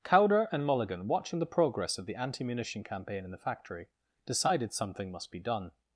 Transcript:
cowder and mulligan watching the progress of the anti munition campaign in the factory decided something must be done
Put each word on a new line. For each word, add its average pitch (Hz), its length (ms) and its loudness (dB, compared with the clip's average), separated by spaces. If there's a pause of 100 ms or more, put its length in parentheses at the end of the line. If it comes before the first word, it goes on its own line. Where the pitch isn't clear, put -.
cowder 208 480 6
and 143 140 0
mulligan 104 420 0
watching 170 320 -2
the 165 60 2
progress 117 520 2
of 95 80 -8
the 92 100 -6
anti 131 280 -4
munition 120 400 -4
campaign 98 400 -6
in 92 80 -10
the 92 60 -10
factory - 500 -8 (380)
decided 131 480 0
something 95 380 -4
must 90 200 -12
be 95 80 -10
done 95 320 -4 (240)